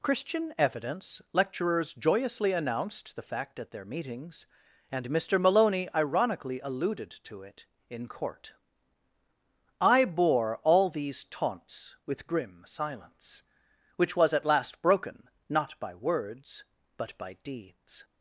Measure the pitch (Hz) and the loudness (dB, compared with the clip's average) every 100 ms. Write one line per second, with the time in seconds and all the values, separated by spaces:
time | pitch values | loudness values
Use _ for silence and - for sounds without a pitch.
0 | - 269 - 320 320 - 139 117 117 175 | -2 -2 -2 -6 -6 0 -2 -2 -8 -2
1 | - - _ 175 190 - 175 170 156 - | -2 -2 _ 0 0 -2 0 0 -2 0
2 | 156 208 254 - 202 180 143 117 196 - | 2 2 0 0 0 0 0 -2 -4 -6
3 | - - - 120 135 - 117 107 98 147 | -8 -12 -8 -6 -6 -10 -12 -12 -8 -8
4 | 139 120 165 - - _ _ _ _ 131 | -8 -10 -8 -8 -10 _ _ _ _ -8
5 | 123 156 - 190 185 202 220 190 185 - | -2 0 2 4 6 6 4 2 -2 -2
6 | 151 160 240 196 131 127 139 131 180 175 | 2 2 0 -2 -6 -6 -6 -2 -2 -2
7 | 98 - - 101 98 - - _ _ 117 | -8 -8 -10 -10 -14 -18 -20 _ _ -10
8 | 117 - 123 - - _ _ _ _ _ | -10 -6 -8 -8 -20 _ _ _ _ _
9 | _ _ _ _ _ _ _ _ 190 254 | _ _ _ _ _ _ _ _ 6 6
10 | 247 165 175 127 110 113 156 180 190 147 | 4 4 4 4 2 0 6 6 6 0
11 | 143 131 - - 139 92 - - - - | -4 -2 -4 -2 -2 -2 -8 -8 -8 -12
12 | - 135 - 165 113 87 - - 151 123 | -8 -8 -2 -4 -4 -12 -8 -4 -4 -8
13 | 85 _ - - _ _ _ _ _ - | -16 _ -8 -8 _ _ _ _ _ -2
14 | 175 180 160 151 147 151 120 - - 190 | 0 4 4 6 4 2 2 0 2 2
15 | 135 - _ _ _ 151 147 - 98 90 | 0 -14 _ _ _ -2 -2 -8 -10 -4
16 | 131 160 101 123 143 - - _ _ - | -2 -2 -4 -10 -8 -8 -10 _ _ -10
17 | 113 - 92 95 - 127 92 _ - - | -10 -8 -12 -12 -10 -10 -12 _ -10 -10
18 | - _ | -10 _